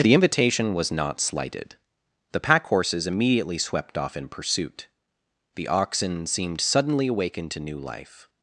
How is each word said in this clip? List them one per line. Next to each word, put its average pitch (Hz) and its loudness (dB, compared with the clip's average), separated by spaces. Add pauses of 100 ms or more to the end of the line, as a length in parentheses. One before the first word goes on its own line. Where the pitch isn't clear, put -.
The 117 8
invitation 120 4
was 82 0
not 76 0
slighted. - -6 (560)
The 95 -4
pack 160 2
horses 90 0
immediately 95 2
swept - -4
off 71 -4
in 67 -8
pursuit. - -6 (680)
The 82 -6
oxen 90 -2
seemed 87 -4
suddenly 139 0
awakened 90 -2
to - -8
new 76 -8
life. 64 -12 (140)